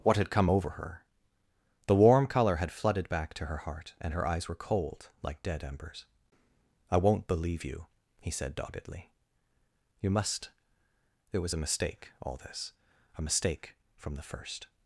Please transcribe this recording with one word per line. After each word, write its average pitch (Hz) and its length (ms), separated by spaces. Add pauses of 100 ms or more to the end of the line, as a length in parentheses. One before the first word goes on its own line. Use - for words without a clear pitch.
What 107 140
had 101 140
come 95 180
over 92 220
her? - 340 (800)
The 101 80
warm 120 320
color 110 300
had 85 160
flooded 95 360
back 80 260
to 80 120
her 76 120
heart 78 420
and 78 140
her - 120
eyes 85 220
were 85 80
cold - 540 (140)
like - 200
dead 82 220
embers. 69 400 (840)
"I 90 80
won't 95 300
believe 85 380
you," 78 220 (340)
he - 100
said 69 240
doggedly. - 560 (880)
"You 98 120
must. - 400 (840)
It 101 60
was 87 160
a 80 100
mistake - 480 (100)
all 65 160
this - 360 (440)
a 80 60
mistake - 520 (200)
from - 200
the 71 140
first. - 380 (180)